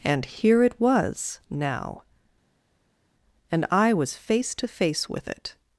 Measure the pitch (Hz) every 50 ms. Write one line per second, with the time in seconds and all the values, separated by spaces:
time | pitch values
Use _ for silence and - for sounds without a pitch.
0 | - - 147 139 131 - - - - 214 233 233 247 247 - - 226 254 269 214
1 | 160 95 - - - - - - _ _ - 143 147 143 127 - - - - -
2 | _ _ _ _ _ _ _ _ _ _ _ _ _ _ _ _ _ _ _ _
3 | _ _ _ _ _ _ _ _ _ _ 170 165 156 - 175 190 214 226 226 175
4 | 139 131 - - - - 220 233 254 - - - - 233 - - 190 160 151 -
5 | - - - - - - - - _ - - _ _ _ _